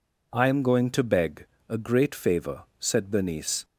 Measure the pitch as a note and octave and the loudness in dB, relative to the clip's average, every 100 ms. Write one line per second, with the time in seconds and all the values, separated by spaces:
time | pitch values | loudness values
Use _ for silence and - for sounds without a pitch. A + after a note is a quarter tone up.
0 | _ _ _ A#2+ C3 C#3 B2+ B2 B2 B2+ | _ _ _ 2 2 2 2 2 2 0
1 | A#2+ G2 D#2+ D2 - _ _ A2+ A2 B2 | 2 2 2 -4 -20 _ _ -8 0 2
2 | C#3+ - G#2+ F2 D2 C2+ - _ - A#2+ | 2 0 0 0 -2 -10 -16 _ -2 -2
3 | G2 G#2 F#2 D#2 - - - | 0 -2 -2 -4 -6 -8 -8